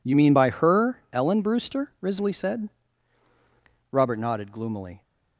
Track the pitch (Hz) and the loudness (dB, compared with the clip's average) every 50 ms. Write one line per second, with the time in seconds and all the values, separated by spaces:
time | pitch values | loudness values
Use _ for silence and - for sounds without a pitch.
0 | _ 127 135 143 147 147 143 135 131 123 113 - - 170 180 208 226 254 254 _ | _ 2 4 4 6 6 6 6 4 4 2 2 2 4 4 4 2 0 -4 _
1 | _ _ - 123 131 160 196 220 190 214 226 240 - - - 269 285 _ _ _ | _ _ -4 -2 -2 0 0 0 0 -2 -2 -2 -4 -4 -6 -8 -8 _ _ _
2 | - 185 202 190 202 202 190 - - 190 220 240 208 214 _ _ _ _ _ _ | -6 -6 -4 -4 -4 -6 -4 -4 -6 -6 -6 -6 -10 -12 _ _ _ _ _ _
3 | _ _ _ _ _ _ _ _ _ _ _ _ _ _ _ _ _ _ - 135 | _ _ _ _ _ _ _ _ _ _ _ _ _ _ _ _ _ _ 0 0
4 | 131 123 117 107 113 117 117 107 104 98 104 110 113 113 110 101 95 90 87 92 | 2 2 0 -4 -4 -4 -4 -4 -6 -12 -10 -10 -8 -6 -6 -8 -10 -12 -16 -20
5 | _ _ _ _ _ _ _ | _ _ _ _ _ _ _